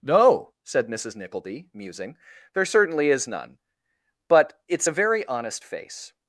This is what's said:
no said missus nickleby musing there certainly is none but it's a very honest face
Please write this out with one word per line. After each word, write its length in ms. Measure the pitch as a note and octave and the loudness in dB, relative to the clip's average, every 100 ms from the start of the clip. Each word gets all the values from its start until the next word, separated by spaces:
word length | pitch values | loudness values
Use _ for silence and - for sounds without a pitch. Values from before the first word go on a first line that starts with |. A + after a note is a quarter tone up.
no 520 | C3+ F3+ B3 A#2 - _ | 4 6 6 4 -2 _
said 260 | - C3+ A2+ | -4 -2 -2
missus 260 | A2 A2+ | -8 -10
nickleby 540 | G2+ F#2 F#2 F#2+ A#2+ F3+ | -12 -10 -10 -10 -14 -14
musing 420 | G#2 G2 E2+ F#2+ - - - _ | -16 -16 -12 -14 -14 -20 -20 _
there 120 | F#3+ | -4
certainly 460 | F#3+ A3+ G3 D#3 D3 | 0 2 2 2 2
is 180 | C3+ B2 | 2 -2
none 300 | F2+ A#1+ C2 _ _ _ _ _ _ _ | -8 -12 _ _ _ _ _ _ _ _
but 280 | E3 D3 _ _ | 6 6 _ _
it's 220 | E3+ | -2
a 60 | - | -2
very 340 | D#3 G#3+ A3 | 0 -2 -2
honest 400 | - B2 A2+ - | -4 -6 -6 -10
face 500 | - E2 - - - _ | -12 -14 -12 -18 -20 _